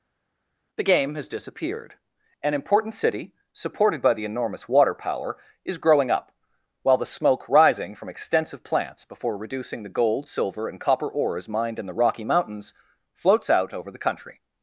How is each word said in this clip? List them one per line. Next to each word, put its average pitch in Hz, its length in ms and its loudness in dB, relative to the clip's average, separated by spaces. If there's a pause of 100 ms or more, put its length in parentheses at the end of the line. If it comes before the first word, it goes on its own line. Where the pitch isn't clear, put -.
(760)
The 208 80 -4
game 151 300 2
has 151 140 -8
disappeared; 101 680 -8 (460)
an 147 120 0
important 208 400 0
city, 123 400 -2 (180)
supported 170 480 0
by 120 140 4
the 107 120 -4
enormous 107 420 -4
water 123 260 6
power, 78 420 -6 (280)
is 180 140 -6
growing 147 320 4
up; 92 200 0 (520)
while 131 160 4
the 117 80 -2
smoke 139 420 0
rising 123 460 4
from 110 160 -14
extensive 156 560 -4
plants 85 400 -4
before 107 340 -6
reducing 117 460 -8
the 95 120 -10
gold, 120 320 0
silver, 107 440 -4
and 117 100 -14
copper 143 300 0
ores 104 400 -4
mined 113 280 -4
in 104 80 -6
the 90 80 -8
Rocky 113 300 2
Mountains 110 480 -2 (400)
floats - 380 2
out 95 240 2
over 92 180 -8
the 95 60 -18
country. - 420 -6 (240)